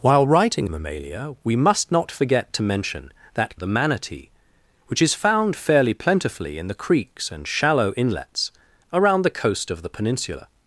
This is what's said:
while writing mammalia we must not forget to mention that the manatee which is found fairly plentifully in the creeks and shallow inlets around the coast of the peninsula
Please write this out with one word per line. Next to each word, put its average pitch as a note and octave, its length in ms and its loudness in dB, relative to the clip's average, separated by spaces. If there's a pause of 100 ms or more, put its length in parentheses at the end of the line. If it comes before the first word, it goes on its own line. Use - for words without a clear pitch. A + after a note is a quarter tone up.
while C#3 240 6
writing E3+ 440 2
mammalia D#2 720 -8
we A2+ 140 0
must E3+ 340 2
not E3+ 200 0
forget B2+ 420 0
to - 100 -2
mention G2 480 -4 (220)
that - 240 -4
the F2+ 100 -8
manatee G#2+ 680 -2 (580)
which B2 120 -2
is E3 140 4
found G#3+ 400 0
fairly C3+ 380 2
plentifully G#2 680 -2
in E2+ 80 -8
the G2 80 -6
creeks - 560 -2
and D2+ 160 -12
shallow C3 480 2
inlets A2+ 560 -4 (420)
around F#3+ 300 2
the F3 80 2
coast - 400 -2
of E2 120 -6
the E2+ 60 -8
peninsula G#2+ 580 -4 (200)